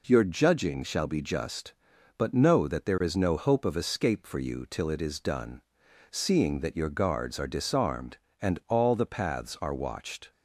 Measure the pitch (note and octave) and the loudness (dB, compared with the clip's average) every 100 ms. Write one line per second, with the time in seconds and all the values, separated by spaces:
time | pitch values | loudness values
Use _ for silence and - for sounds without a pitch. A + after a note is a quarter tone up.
0 | - A#2+ F#2+ - D#3 E3 E2+ C2+ - F2+ | 6 6 6 2 4 4 0 -4 -4 -4
1 | D2 D#2 D2 D#2 A#1+ - - _ _ _ | -2 -4 -2 -4 -4 -10 -14 _ _ _
2 | _ - A2+ B2 D3+ D#3+ D2 D#2 - F#2 | _ -4 0 6 6 6 4 -2 0 0
3 | F2 F#2 F2+ D#2 - C#3 G2 D#2+ - - | 0 2 2 2 2 2 2 -2 -4 -2
4 | B2+ G#2 - C#2 C2 B1 B1+ - D#2+ D2+ | 0 0 -4 -6 -4 -6 -8 -4 -2 -2
5 | D#2 D2 - C#2 A#1 B1 _ _ _ - | -4 -4 -4 -4 -8 -14 _ _ _ -20
6 | - - - F#3 E2 D2 D#2 D#2+ D#2 D2 | -12 -6 2 2 2 0 -4 -4 -4 0
7 | F#2+ C2 B1 - C#2+ C#2+ - C#3 G2 B1 | 0 0 -4 -6 -6 -4 -2 0 0 -2
8 | B1+ - _ _ G2+ F2+ _ A#2 A#2+ A2+ | -10 -16 _ _ -2 -2 _ 2 2 2
9 | A#2 - F2+ B1+ A#1 - D2+ C#2 C2+ G#1+ | -2 -2 -4 -4 -8 -8 -6 -4 -6 -8
10 | - - - _ | -12 -14 -16 _